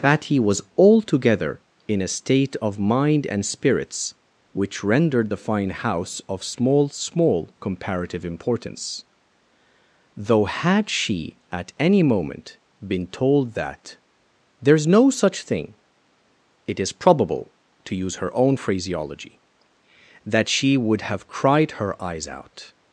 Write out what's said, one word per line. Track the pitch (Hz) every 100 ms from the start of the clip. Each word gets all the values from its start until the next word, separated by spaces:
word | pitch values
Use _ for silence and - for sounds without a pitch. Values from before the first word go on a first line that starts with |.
Patty | 139 151 - 143
was | 104 101 - -
altogether | 190 220 214 143 123 101 78 - _ _ -
in | 104
a | 92
state | - - 135 135 -
of | 110 101
mind | 101 123 147 151 -
and | 104
spirits | 104 - 143 85 67 - - _ _ _ _
which | - 98 -
rendered | 101 120 165 131 107
the | 101
fine | - 107 95
house | 87 120 87 92 - -
of | 95
small | - - 123 143 143
small | - - 170 165 90 78 _
comparative | 104 92 - 92 87 87
importance, | 87 85 - 117 - - - - _ _ _ _ _ _ _ _ _ _ _
though | - 104 110
had | 101 - 170 202 214
she | - - 92 76 _ _
at | 90 90 -
any | 156 202
moment | 156 107 73 - - - _ _ 98
been | 92 90
told | - 131 143 123
that | 104 71 67 - - _ _ _ _ _ _
There's | 123 156 151
no | 202 269
such | - 196 -
thing, | - 95 - - _ _ _ _ _ _ _ _
it | - 98
is | 95
probable, | - 180 156 95 67 - _ _ _
to | -
use | 92 92 -
her | 90
own | - 131
phraseology, | 135 - 95 90 82 73 71 - _ _ _ _ _ _ _ _ -
that | 107 110 110
she | - 135 139
would | 110 107
have" | - 104 - -
cried | 135 147 156
her | - 101 -
eyes | 92 82 78
out." | 67 - - - _ _